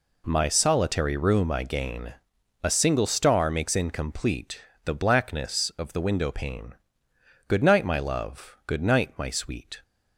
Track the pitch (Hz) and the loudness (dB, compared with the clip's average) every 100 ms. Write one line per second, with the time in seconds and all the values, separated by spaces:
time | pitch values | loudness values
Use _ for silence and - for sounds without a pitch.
0 | _ _ - 80 76 - 151 160 85 - | _ _ -2 0 2 2 2 2 2 0
1 | 73 71 87 107 85 67 65 71 65 58 | 0 2 2 4 2 -2 -2 -4 -4 -6
2 | 60 - _ _ _ _ - - 160 139 | -12 -14 _ _ _ _ -2 2 2 2
3 | 104 - 151 107 80 80 78 98 85 - | 2 2 4 4 2 0 0 -2 -2 -4
4 | 76 - - 67 - - - _ - 73 | -6 -2 -2 -2 -8 -18 -18 _ -6 -2
5 | 98 123 - 76 62 - - - 82 87 | 2 2 2 -6 -4 -4 -6 -6 -6 -2
6 | 92 98 76 - 69 60 57 - _ _ | 0 0 -2 -4 -8 -8 -14 -18 _ _
7 | _ _ _ _ _ 101 151 202 92 76 | _ _ _ _ _ 2 6 4 2 -2
8 | 69 64 55 65 - - - 76 92 127 | -2 -4 -6 -10 -20 -18 -6 -2 2 2
9 | 85 - 67 - - 62 - - _ _ | 0 -6 -6 -6 -8 -12 -12 -20 _ _
10 | _ | _